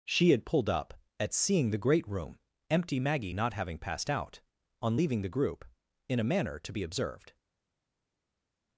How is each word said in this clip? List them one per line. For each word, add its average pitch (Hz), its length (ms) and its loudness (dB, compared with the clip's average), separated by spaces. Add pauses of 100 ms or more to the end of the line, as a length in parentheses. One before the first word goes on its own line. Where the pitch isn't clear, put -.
She 175 260 6
had 117 140 4
pulled 120 240 2
up 80 240 -2 (260)
at 104 140 0
seeing 160 380 2
the 107 60 0
great 139 300 2
room 90 320 -6 (300)
empty 160 300 0
Maggie 127 340 -2
not 110 220 -2
having 87 240 -4
passed - 320 -6
out, 107 320 -4 (400)
on 117 160 0
leaving 131 260 2
the 95 80 -4
group, 117 360 -2 (440)
in 123 100 0
a 107 60 2
manner 113 360 0
to - 120 -12
be 101 100 -4
observed. 80 500 -6 (1500)